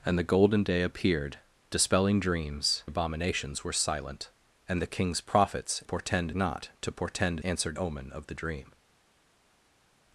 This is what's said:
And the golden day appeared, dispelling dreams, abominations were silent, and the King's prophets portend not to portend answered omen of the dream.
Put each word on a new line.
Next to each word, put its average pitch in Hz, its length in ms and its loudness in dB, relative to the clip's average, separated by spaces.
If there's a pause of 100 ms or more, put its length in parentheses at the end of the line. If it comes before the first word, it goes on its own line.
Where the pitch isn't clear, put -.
And 90 120 2
the 87 60 2
golden 101 400 6
day 87 180 2
appeared, 80 560 0 (320)
dispelling 98 500 4
dreams, 80 640 -2
abominations 80 760 -4
were 85 100 -4
silent, 69 580 -4 (380)
and 90 120 0
the 80 60 0
King's 90 340 -2
prophets - 640 2
portend 87 520 -2
not 92 340 -2 (140)
to - 80 -4
portend 87 520 -2
answered 85 360 -2
omen 73 360 -4
of 76 140 -12
the - 80 -10
dream. 73 380 -8 (1400)